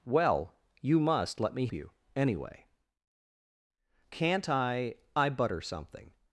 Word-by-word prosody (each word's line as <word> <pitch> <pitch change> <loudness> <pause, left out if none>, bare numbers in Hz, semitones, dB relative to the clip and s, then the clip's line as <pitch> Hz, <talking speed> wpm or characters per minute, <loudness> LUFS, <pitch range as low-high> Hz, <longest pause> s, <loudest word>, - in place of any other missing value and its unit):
"Well, - - +3 0.3
you 155 +5 +5
must 160 +1 +1
let 110 -1 0
me 130 0 -1
you, 75 - -9 0.2
anyway. 135 -8 -1 1.5
Can't 175 +2 +1
I 125 -3 0 0.2
I 145 -1 +5
butter 135 - -1
something?" - - -10
135 Hz, 115 wpm, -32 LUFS, 125-160 Hz, 1.5 s, you